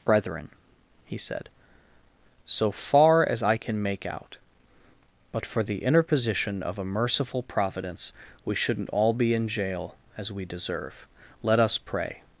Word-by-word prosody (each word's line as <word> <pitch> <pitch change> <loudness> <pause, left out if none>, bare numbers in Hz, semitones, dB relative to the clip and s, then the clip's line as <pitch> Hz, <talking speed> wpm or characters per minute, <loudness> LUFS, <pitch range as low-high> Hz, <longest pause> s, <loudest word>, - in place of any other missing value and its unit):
"Brethren," 105 -3 +1 0.6
he - - -8
said, - - -2 1.0
"so 110 -1 +2
far 155 +10 +6
as 115 -2 0
I 110 +2 +4
can 110 -2 -4
make 100 -1 -3
out, - - -9 0.9
but - - -4
for 110 - -1
the 100 -2 -5
interposition 125 - +2
of 90 - -5
a 100 - -5
merciful 120 +6 +1
Providence 95 -6 -2 0.3
we - - -2
shouldn't - - 0
all 110 +2 +3
be 115 0 +2
in 115 -1 0
jail, 95 -4 -4 0.2
as 105 0 -5
we 100 -1 -7
deserve. 90 0 -5 0.4
Let 110 +1 +4
us 115 0 +5
pray!" - - -6
110 Hz, 145 wpm, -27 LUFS, 100-120 Hz, 1.0 s, far